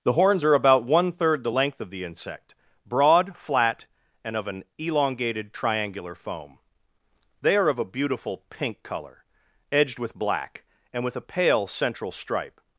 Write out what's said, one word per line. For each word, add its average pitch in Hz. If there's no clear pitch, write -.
The 123
horns 180
are 151
about 131
one 170
third 160
the 117
length 135
of 104
the 92
insect, 85
broad, 160
flat, 120
and 113
of 104
an 95
elongated 123
triangular 101
foam. 78
They 175
are 190
of 127
a 120
beautiful 117
pink 120
colour, 73
edged 143
with 117
black, 90
and 120
with 123
a 120
pale 139
central 113
stripe. -